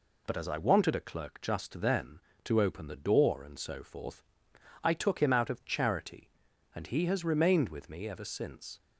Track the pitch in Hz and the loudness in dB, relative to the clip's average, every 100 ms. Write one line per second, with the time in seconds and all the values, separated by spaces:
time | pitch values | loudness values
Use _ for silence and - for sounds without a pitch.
0 | _ _ - 85 82 78 95 202 170 87 | _ _ -6 -4 -2 -2 4 4 4 -2
1 | - - 73 - - 104 - 90 107 117 | -4 -8 -8 -8 -4 -4 -4 -2 2 0
2 | 65 76 _ _ - 110 101 - 76 71 | -2 -16 _ _ 2 4 4 0 -10 -6
3 | 85 117 139 67 71 71 - 69 - - | 4 6 6 0 -8 -10 -8 -8 -8 -8
4 | 62 - _ _ _ - - - - 165 | -8 -10 _ _ _ -20 -20 -4 -2 0
5 | - - 143 123 117 123 - - 123 87 | 0 2 4 4 2 -4 -6 0 2 0
6 | - - - _ _ _ _ - 80 131 | -4 -16 -20 _ _ _ _ -12 -4 -2
7 | 175 190 165 151 170 180 104 76 - 80 | 0 0 0 2 4 4 2 -4 -10 -8
8 | 104 98 104 - 98 65 - - _ | -8 -8 -8 -6 -8 -8 -16 -18 _